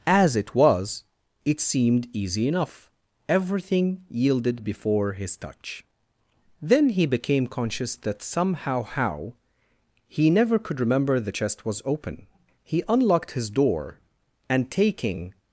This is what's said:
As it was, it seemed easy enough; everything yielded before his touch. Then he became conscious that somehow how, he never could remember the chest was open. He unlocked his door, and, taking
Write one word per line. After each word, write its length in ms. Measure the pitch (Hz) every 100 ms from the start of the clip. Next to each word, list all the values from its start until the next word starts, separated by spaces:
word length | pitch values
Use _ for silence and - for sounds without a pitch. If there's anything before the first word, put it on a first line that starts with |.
As 300 | - 196 180
it 200 | 113 101
was, 480 | 117 147 92 101 - _ _ _ _
it 140 | 147 151
seemed 480 | - 139 120 123 120
easy 360 | 107 98 98 123
enough; 420 | 180 160 - _ _ _ _ -
everything 720 | 185 185 196 - 185 185 185 -
yielded 540 | 117 135 131 120 120
before 500 | 104 98 110 107 101
his 240 | 98 95 -
touch. 480 | 82 - - - _ _ _ _ _ _ _ _
Then 300 | 151 269 285
he 160 | 185
became 400 | 160 123 - 139
conscious 500 | 127 - 117 - 120 -
that 260 | 107 -
somehow 580 | - - 190 170 - 127
how, 540 | 113 143 117 76 87 - _ _ _ _ _ _ _
he 220 | - 156
never 260 | 180 233 226
could 220 | - 139
remember 400 | 117 131 139 131
the 120 | 104
chest 360 | - 107 -
was 160 | 113 104
open. 420 | 135 151 - 80 - _ _ _
He 200 | _ 160 -
unlocked 440 | 240 240 170 -
his 180 | 127 110
door, 500 | 110 139 82 71 - _ _ _ _ _
and, 220 | 131 127
taking 600 | - 214 - 113 82 90 - _